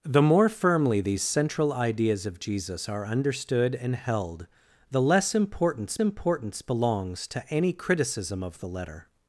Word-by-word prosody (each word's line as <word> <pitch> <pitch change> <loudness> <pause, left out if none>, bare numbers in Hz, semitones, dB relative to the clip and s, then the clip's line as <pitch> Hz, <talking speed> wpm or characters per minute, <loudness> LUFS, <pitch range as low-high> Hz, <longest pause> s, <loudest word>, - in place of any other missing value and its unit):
The 145 -2 +5
more 170 +9 +7
firmly 170 - +3
these 100 -1 -1
central 150 +7 +1
ideas 115 -5 0
of 90 -5 -8
Jesus 100 -1 -5
are 105 0 -5
understood 130 +1 0
and 125 0 -3
held, 100 -9 -5 0.4
the 135 -1 +1
less 190 - +4
importance 170 - 0
importance 175 - -1
belongs 110 -7 -2
to 125 - -7
any 170 +4 +1
criticism 115 - -1
of 90 -3 -10
the 95 - -9
letter. 90 -3 -10
120 Hz, 150 wpm, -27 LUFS, 100-150 Hz, 0.4 s, more